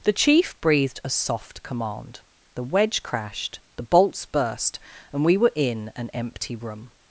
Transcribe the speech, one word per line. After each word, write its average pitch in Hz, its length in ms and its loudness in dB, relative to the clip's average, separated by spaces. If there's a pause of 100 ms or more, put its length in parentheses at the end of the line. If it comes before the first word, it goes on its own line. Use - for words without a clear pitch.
The 214 100 2
chief 311 480 4
breathed 147 420 2
a 123 60 -6
soft - 540 -4
command, 113 580 -6 (340)
the 123 80 -6
wedge 196 400 0
crashed, - 560 -8 (160)
the - 80 -8
bolts 175 420 4
burst, - 540 -2 (320)
and 143 140 0
we 175 120 6
were 233 180 4
in 113 400 -2
an 117 180 -6
empty 120 420 -6
room. 110 360 -10 (180)